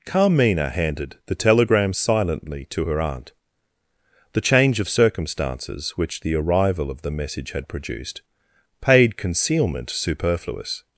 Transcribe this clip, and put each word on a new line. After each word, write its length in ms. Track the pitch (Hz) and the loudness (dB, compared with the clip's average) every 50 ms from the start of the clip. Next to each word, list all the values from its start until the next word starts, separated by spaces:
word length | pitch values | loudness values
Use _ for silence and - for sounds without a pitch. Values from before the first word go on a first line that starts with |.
| _ | _
Carmina 640 | - - 190 196 202 175 143 123 113 95 80 73 67 | -2 2 2 4 6 6 6 4 4 4 2 0 -2
handed 480 | 71 90 85 78 73 73 73 67 - _ _ | 0 0 0 0 -2 -4 -6 -8 -10 _ _
the 80 | - 95 | -8 -6
telegram 580 | - - 110 113 117 120 110 113 104 101 98 | 2 4 6 6 6 6 4 4 2 4 2
silently 720 | 95 - - - 113 110 101 85 78 - - 73 73 71 78 _ | -2 -2 0 0 0 2 0 0 -2 -4 -6 -10 -10 -10 -10 _
to 160 | - - 78 | -6 -4 -2
her 160 | 82 76 78 | -2 -2 -2
aunt. 320 | 80 76 67 64 60 - _ _ _ _ _ _ _ _ _ _ _ _ _ _ _ _ _ _ _ _ | -2 -2 -4 -8 -12 -18 _ _ _ _ _ _ _ _ _ _ _ _ _ _ _ _ _ _ _ _
The 80 | _ 110 | _ -4
change 400 | - - 135 127 135 135 120 107 | 0 2 4 4 4 4 2 0
of 80 | 98 - | -4 -2
circumstances 1040 | - - 117 110 - - 82 - - - 73 65 64 65 - - - - 71 - - | 2 4 4 4 2 -2 -8 -6 -4 -4 -4 -4 -4 -8 -10 -10 -10 -10 -10 -10 -4
which 240 | - 85 78 - - | -4 -4 -4 -4 -8
the 140 | - 82 80 | -4 -2 -2
arrival 560 | 78 76 85 87 92 98 98 90 82 73 69 | 0 0 2 2 4 2 2 0 -2 -4 -6
of 120 | 65 67 | -6 -6
the 80 | - 76 | -6 -6
message 420 | 76 76 73 71 - - 65 - | -4 -4 -6 -6 -8 -10 -10 -8
had 160 | - 71 69 - | -8 -8 -8 -8
produced, 540 | - 71 67 - 60 55 - - - - _ _ _ _ _ _ _ _ _ _ _ _ | -10 -10 -8 -8 -10 -8 -10 -12 -14 -16 _ _ _ _ _ _ _ _ _ _ _ _
paid 360 | - 135 131 131 123 113 104 | 2 4 6 6 6 4 2
concealment 760 | - - 95 85 - - - 156 160 131 87 69 64 60 - | -4 -4 -4 -2 -2 -2 -2 0 0 0 0 -2 -6 -8 -8
superfluous. 920 | - - - 87 76 - - 87 85 82 - - 57 - - - - - _ _ _ | -8 -6 -4 -4 -4 -2 0 -2 -2 -2 -4 -8 -10 -8 -8 -10 -12 -12 _ _ _